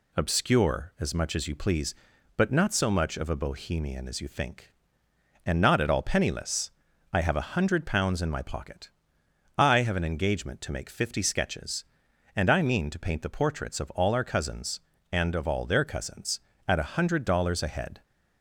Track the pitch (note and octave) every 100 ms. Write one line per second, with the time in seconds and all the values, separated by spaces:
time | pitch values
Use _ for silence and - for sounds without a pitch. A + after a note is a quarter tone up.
0 | _ - D2+ - - B2 F2+ A1+ D2+ _
1 | D#2 E2+ D#2+ E2 D#2 D2+ G#2+ D#2+ C#2 -
2 | _ _ _ - A2 C3+ G#3 - B2 F#2+
3 | D#2 - E2 D2+ D2 C2+ - E2+ D2 C2
4 | C2 A#1+ C#2+ - A#1+ - - _ _ _
5 | _ _ _ _ - E2+ G#2+ E3+ - C#2
6 | - F#3+ C#3+ B1 - - - _ _ _
7 | _ F2+ E2 D2 - F3 F#3+ F3 - G#2
8 | F#2+ F2+ E2+ C#2 - - - - - _
9 | _ _ _ _ _ - C#3 B2 A#2 F#2
10 | D#2+ D#2+ G2 G#2 - C2+ - C2+ - -
11 | A#2 - F#2 - - - - - - _
12 | _ _ _ - F#2+ E3+ C#3+ A#2+ D2 -
13 | E2+ D#2+ D#2+ - D3 D3 A#1+ - C#2+ -
14 | F#2 B2 A#2+ G2 D2 A1+ A1+ - _ _
15 | _ F2+ E2+ E2+ D#2 C2+ A#1+ A2+ - B1
16 | - - - - _ _ - E2+ D2+ -
17 | E3+ E3 A2 F2+ F2 F2 D2+ - - -
18 | _ _ _ _